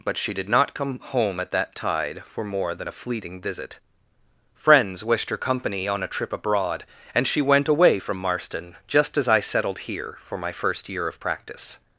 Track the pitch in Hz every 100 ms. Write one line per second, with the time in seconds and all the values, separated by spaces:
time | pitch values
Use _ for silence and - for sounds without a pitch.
0 | - 92 - 95 95 120 139 - 139 123
1 | - 131 107 90 90 95 - - 104 80
2 | 76 82 - - 104 98 90 85 87 -
3 | 123 117 90 92 98 90 65 - _ _
4 | _ _ _ _ _ _ - 147 101 92
5 | 107 113 - 107 - 127 120 98 95 101
6 | 92 - 117 98 107 104 92 82 - -
7 | - - 131 156 139 139 147 147 175 101
8 | - 95 92 90 - 85 87 - - 147
9 | 147 151 120 110 - 117 104 95 - 92
10 | 55 - - 95 87 - 98 90 - 92
11 | 82 - 92 80 - - - - _